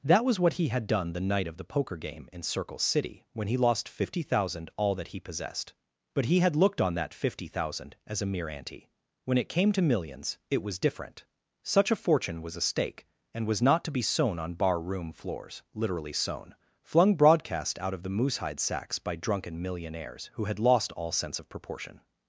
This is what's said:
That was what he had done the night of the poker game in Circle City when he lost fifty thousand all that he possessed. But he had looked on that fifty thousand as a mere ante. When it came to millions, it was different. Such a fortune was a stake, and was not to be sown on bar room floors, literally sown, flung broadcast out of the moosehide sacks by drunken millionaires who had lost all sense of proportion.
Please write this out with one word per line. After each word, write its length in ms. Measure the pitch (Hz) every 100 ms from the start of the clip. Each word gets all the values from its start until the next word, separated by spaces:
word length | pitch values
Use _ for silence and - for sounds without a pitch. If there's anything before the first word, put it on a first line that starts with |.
That 220 | 131 196
was 140 | 254 190
what 140 | 175
he 160 | - 156
had 180 | 123 107
done 260 | 101 85
the 80 | 85
night 260 | 95 101 85
of 100 | 82
the 60 |
poker 320 | 87 147 135
game 320 | 82 78 - -
in 80 | 90
Circle 380 | - - 87 -
City 480 | - 156 - - _
when 140 | 110 104
he 80 |
lost 320 | 123 123 113 -
fifty 360 | - 98 180
thousand 480 | 151 117 95 85 82
all 200 | - 104
that 140 | 92 82
he 100 | 92
possessed. 560 | - 80 76 - - _ _ _ _
But 100 | -
he 140 | 117 180
had 160 | 180
looked 260 | 151 196 -
on 140 | 95
that 180 | 85 76
fifty 340 | - 127 - 85
thousand 500 | 90 78 73 73 - -
as 120 | 104
a 60 |
mere 240 | 98 92 80
ante. 400 | 73 - 73 _ _ _ _
When 120 | - 127
it 100 | -
came 240 | 170 202
to 80 | 196
millions, 580 | 170 110 80 67 - - _
it 140 | 127
was 160 | 101 90
different. 460 | 147 - 71 - _ _ _ _
Such 300 | - 196 202
a 40 |
fortune 460 | 220 - 147 - 82
was 140 | 82
a 60 | 87
stake, 440 | - - 82 - _ _ _
and 140 | 117
was 160 | 107 104
not 220 | 123 165
to 80 | -
be 100 | 135
sown 380 | - - 127 85
on 160 | 82
bar 260 | 87 95 85
room 300 | 85 95 82
floors, 500 | - 92 67 50 - _
literally 380 | 107 110 87 76
sown, 420 | 76 - 71 65 - _ _
flung 320 | _ 160 202
broadcast 640 | 165 147 160 - 82 71 -
out 160 | 92
of 80 | 92
the 80 | 95
moosehide 500 | 98 131 - 80 76
sacks 380 | - 78 - -
by 180 | 92
drunken 460 | 85 110 98 90 82
millionaires 680 | 90 90 82 82 65 62 -
who 120 | -
had 120 | 104 104
lost 340 | 117 123 -
all 180 | - 85
sense 280 | - - -
of 120 | -
proportion. 500 | 90 - - - - _ _